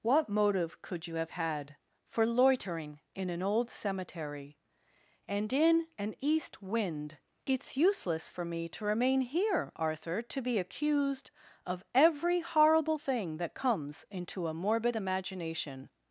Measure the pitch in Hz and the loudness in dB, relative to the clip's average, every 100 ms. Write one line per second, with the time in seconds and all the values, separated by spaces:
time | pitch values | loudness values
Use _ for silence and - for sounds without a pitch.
0 | 220 285 254 202 208 196 165 - - 175 | 4 2 4 2 4 2 -2 -6 -8 -6
1 | 170 165 165 180 165 151 139 147 _ _ | -4 -4 -4 -2 -2 -2 -6 -16 _ _
2 | _ - 226 233 262 254 196 165 151 147 | _ 0 2 4 4 4 -2 -4 -6 -12
3 | _ - 185 175 190 214 240 - 202 196 | _ -6 -4 -2 0 0 -2 -4 -4 -4
4 | 180 170 147 147 143 _ _ _ _ _ | -6 -6 -6 -8 -12 _ _ _ _ _
5 | _ _ - 202 214 269 320 330 320 - | _ _ -6 -4 0 4 4 4 0 -6
6 | 202 - 285 311 - - 190 226 196 151 | -6 -2 0 0 -2 -12 -4 -2 0 -2
7 | 151 147 _ _ - 262 - 254 349 403 | -6 -10 _ _ -2 -2 -2 2 2 2
8 | 185 160 - - 170 165 165 - 208 220 | -2 -2 -4 -6 -4 -2 -4 -4 -2 2
9 | 254 262 247 294 440 226 139 - 160 156 | 2 2 0 0 2 0 -2 -2 -2 -2
10 | 170 185 233 277 247 233 214 - 294 294 | -4 -4 -4 -4 0 -2 -2 -2 0 2
11 | 277 269 - _ - _ - 185 _ 254 | 0 -2 -10 _ -20 _ -6 -6 _ 4
12 | 320 294 339 349 311 311 311 320 311 311 | 6 4 0 0 0 4 6 6 2 -2
13 | - 254 175 156 170 - 262 190 143 147 | 0 0 -2 -4 -4 0 0 0 -2 -8
14 | - 185 175 190 165 160 190 226 233 226 | -10 -8 -6 -4 -4 -2 0 2 0 -2
15 | 190 190 190 185 165 160 156 135 131 _ | -2 -2 -4 -6 -4 -4 -6 -10 -12 _
16 | _ | _